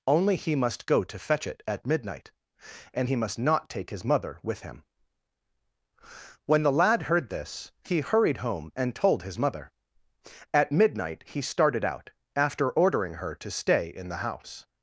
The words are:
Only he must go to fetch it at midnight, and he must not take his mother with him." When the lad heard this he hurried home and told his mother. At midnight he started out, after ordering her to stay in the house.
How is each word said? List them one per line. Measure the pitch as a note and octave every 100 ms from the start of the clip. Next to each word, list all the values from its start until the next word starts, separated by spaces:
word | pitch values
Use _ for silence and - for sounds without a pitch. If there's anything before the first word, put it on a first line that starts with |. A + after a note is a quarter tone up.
| -
Only | D#3 G3
he | F3+ -
must | D3 B2 - -
go | C#3
to | F#2+ G2
fetch | - D3+
it | F#2 D2+ -
at | G2+
midnight, | B2 D#3 G#2+ C#2+ - _ _ _ - - -
and | - B2+
he | C3
must | G#2+ -
not | C3 D#3+ -
take | A2+ F2+
his | F#2+
mother | A2+ B2+ E2+ C#2+
with | G#2 G#2
him." | E2+ A#1+ _ _ _ _ _ _ _ _ _ _ _ _ - - - -
When | - D3+
the | D3+
lad | C#3 F#3+ A3+
heard | D3 E3+ B2+
this | E2+ D2 - - _
he | - F3
hurried | C3+ A3 G#3 B2+
home | B2 F2+ D#2 -
and | B2
told | - G3 B2
his | F2+ F2+
mother. | C#3 D#2 C#2 _ _ _ _ _ - - -
At | D3 D3
midnight | D3 G#3+ A2 E2 D#2+ -
he | D3
started | - - D3+ A#2+
out, | F2+ C2+ - _ _ -
after | C#3+ - C3
ordering | - F#3 C3+ F2+
her | E2 F2
to | D2+ G#2
stay | - - C#3+ E2+
in | - F2
the | E2+
house. | A#2+ - - - _ _